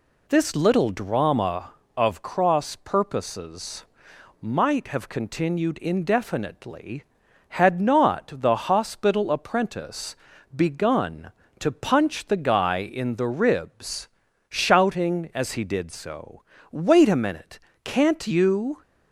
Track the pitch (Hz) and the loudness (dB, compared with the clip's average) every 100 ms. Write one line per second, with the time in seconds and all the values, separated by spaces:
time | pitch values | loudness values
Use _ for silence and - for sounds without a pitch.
0 | _ _ _ 190 - 151 180 247 123 92 | _ _ _ 2 2 2 2 4 0 -2
1 | 98 117 156 131 92 87 - _ _ - | -2 0 2 2 0 -2 -10 _ _ 0
2 | 113 98 - - 180 156 - - - 202 | 0 0 -8 0 2 2 -2 -16 -2 0
3 | 202 - - - 82 82 - - - _ | 0 -4 -6 -12 -12 -14 -14 -14 -18 _
4 | - - - _ 110 139 254 285 - 135 | -20 -20 -20 _ -6 0 0 -2 -4 -8
5 | - 131 110 - 165 170 165 156 165 185 | -6 -8 -6 -4 -4 -2 -2 -4 -4 -2
6 | 170 226 - 139 101 - 123 78 82 131 | 0 -2 -2 -6 -6 -12 -16 -16 -12 -12
7 | _ _ _ _ _ - 185 175 208 294 | _ _ _ _ _ 2 2 4 2 4
8 | 254 92 - 139 127 110 - 196 226 - | 4 0 -10 -2 0 2 2 0 0 -2
9 | 208 202 208 151 - 233 233 101 76 - | 0 0 -2 -4 -2 -4 -2 -6 -12 -12
10 | - - _ - _ 135 170 143 208 247 | -14 -16 _ -20 _ 0 0 2 0 2
11 | 90 78 82 _ _ _ 151 - - 277 | -2 -8 -18 _ _ _ -4 -4 2 2
12 | 311 - - 196 131 107 90 90 104 127 | 2 -2 -4 -2 2 2 2 -2 -4 -4
13 | 123 113 120 135 233 107 78 _ - - | -4 -2 -4 0 2 0 -4 _ -12 -12
14 | - _ _ _ _ - - 185 190 185 | -14 _ _ _ _ -6 4 6 6 2
15 | 175 175 165 - 127 - 98 95 85 - | -2 -2 -6 -6 -4 -4 -4 -4 -4 -12
16 | 80 78 - - _ - - 147 180 339 | -12 -14 -14 -20 _ -20 -14 -4 6 8
17 | 269 151 107 82 - - _ _ - 240 | 8 4 0 -4 -14 -20 _ _ -4 2
18 | 302 311 220 170 190 196 240 294 _ _ | 2 0 -2 2 2 2 -2 -8 _ _
19 | _ | _